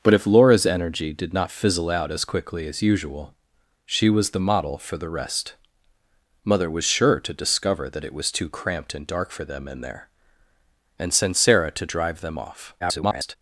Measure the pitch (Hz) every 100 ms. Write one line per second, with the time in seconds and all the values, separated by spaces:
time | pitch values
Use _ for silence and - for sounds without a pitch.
0 | 110 104 104 110 127 110 - 90 85 80
1 | 78 76 87 92 87 - 104 87 82 85
2 | 78 - - 92 - 85 78 - 107 98
3 | 78 71 - _ _ _ _ _ - -
4 | 107 107 101 95 95 104 82 69 - 82
5 | 82 80 64 - - - _ _ _ _
6 | _ _ _ _ 104 104 85 82 82 -
7 | 131 113 - - - - 98 92 67 76
8 | 73 73 - - 80 - - 85 - 73
9 | 73 90 90 - 76 69 69 65 62 50
10 | - _ _ _ _ _ _ _ _ _
11 | 90 - 98 90 - 107 80 - 90 85
12 | 82 80 85 78 55 - - _ 101 -
13 | 101 - - -